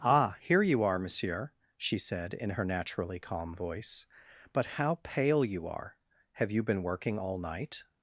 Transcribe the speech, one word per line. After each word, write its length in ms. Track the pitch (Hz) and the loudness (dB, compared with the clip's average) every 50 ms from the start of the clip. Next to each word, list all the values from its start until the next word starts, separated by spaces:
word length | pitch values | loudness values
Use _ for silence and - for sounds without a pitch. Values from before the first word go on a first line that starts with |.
| 190 | 6
"Ah, 320 | 180 139 147 131 104 - - | 6 6 6 6 4 -2 -10
here 220 | - - 170 190 208 | 0 4 4 4 6
you 180 | 190 143 117 | 4 4 4
are, 160 | 107 98 92 | 4 2 2
monsieur," 540 | 92 95 90 - - - 95 85 92 123 147 _ _ _ _ _ | 0 0 0 0 0 2 0 -2 -4 -6 -8 _ _ _ _ _
she 220 | _ - - 117 95 | _ -2 -2 0 0
said 340 | - - 104 90 87 90 - | 0 -2 -2 -4 -4 -6 -6
in 180 | - 117 101 | -4 -4 -4
her 140 | 92 - 98 | -2 -2 0
naturally 540 | 92 92 90 87 - - - 90 87 92 87 | 0 0 -2 -2 -2 -4 -4 -4 -4 -6 -10
calm 340 | - - 95 82 85 82 82 | -6 -6 -4 -4 -4 -6 -6
voice; 540 | 90 90 85 82 104 - - - - - _ - - - - - - - - | -6 -6 -6 -6 -4 -2 -2 -2 -2 -4 _ -20 -20 -20 -20 -20 -20 -20 -2
"but 300 | _ 135 123 - - - | _ -2 -2 -2 -2 -2
how 180 | 143 151 170 - _ | 0 0 -2 -2 _
pale 420 | - - 156 135 143 151 151 135 | -4 -2 2 2 4 4 4 2
you 220 | 107 98 87 80 | 2 0 -4 -4
are! 320 | 80 - - - - - _ _ _ _ _ _ _ _ | -6 -8 -8 -10 -10 -16 _ _ _ _ _ _ _ _
Have 160 | - 120 101 | -2 -2 2
you 140 | 104 110 110 | 2 0 2
been 180 | 113 104 95 | 2 0 0
working 380 | 90 87 90 92 - 117 107 | 0 -2 -4 -2 -2 -4 -2
all 200 | 98 92 95 95 | -2 -4 -4 -4
night? 460 | 92 87 80 80 87 151 - - - - _ _ _ | -4 -4 -6 -6 -6 -6 -8 -8 -10 -10 _ _ _